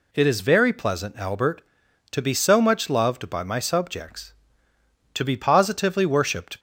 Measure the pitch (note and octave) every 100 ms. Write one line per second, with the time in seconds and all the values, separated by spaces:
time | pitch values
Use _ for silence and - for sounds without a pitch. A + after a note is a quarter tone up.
0 | _ - C#3+ A2+ G2 F#3 B3 A#3 G#2+ F2+
1 | G2+ - F#2+ G2 C3+ E3 _ _ _ _
2 | _ - C3 B2 - G#3+ A3+ A3 - B2+
3 | A#2 A#2+ F#2 E2+ F2+ A#2 - E3+ F3 E2+
4 | D#2+ - - _ _ _ _ _ _ _
5 | _ - C3+ B2 C#3 E3 G3 - G3 F#3
6 | F#3 C#3 C#3 E3+ - -